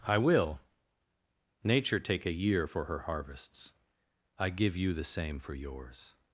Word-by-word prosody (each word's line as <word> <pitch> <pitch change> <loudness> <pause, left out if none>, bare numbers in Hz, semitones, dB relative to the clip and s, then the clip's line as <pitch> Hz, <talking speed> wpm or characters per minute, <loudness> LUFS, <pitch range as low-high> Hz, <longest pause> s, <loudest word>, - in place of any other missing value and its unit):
"I 105 0 +4
will. 110 - +4 1.0
Nature 115 -1 +4
take 95 -1 -1
a 90 - +1
year 90 0 +2
for - - -4
her - - -4
harvests; 75 -5 -8 0.6
I 95 -1 +1
give 95 0 +1
you 95 0 0
the 80 - -4
same 75 -5 -3
for - - -10
yours. 65 -2 -11
90 Hz, 150 wpm, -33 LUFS, 75-105 Hz, 1.0 s, I